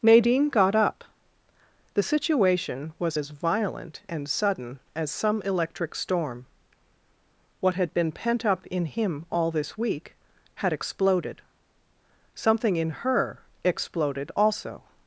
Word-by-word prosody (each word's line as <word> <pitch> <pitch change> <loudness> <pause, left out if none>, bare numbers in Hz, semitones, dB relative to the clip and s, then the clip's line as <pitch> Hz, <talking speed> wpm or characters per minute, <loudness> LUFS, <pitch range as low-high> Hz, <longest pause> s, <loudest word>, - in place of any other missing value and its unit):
Nadine 235 +5 +7
got 195 -7 +4
up. 215 -1 +2 0.9
The 205 - +3
situation 185 - +1
was 165 -3 -1
as 150 0 -3
violent 170 +2 -2
and 150 -3 -6
sudden 145 -9 -1 0.2
as 155 -2 -2
some 215 +4 0
electric 175 -3 -2
storm. 145 -9 -2 1.1
What 185 -1 +2
had 180 -4 -1
been 165 -2 +1
pent 235 +3 -1
up 190 -3 +2
in 180 -1 -2
him 170 -4 -2
all 165 -1 +1
this 155 +3 -3
week, 215 -8 -3 0.4
had - - 0
exploded: 190 -2 0 0.9
something 220 -4 +2
in 165 0 0
her 255 +8 -1 0.2
exploded 145 -5 -1
also. 215 +1 +1
180 Hz, 125 wpm, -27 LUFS, 160-215 Hz, 1.1 s, Nadine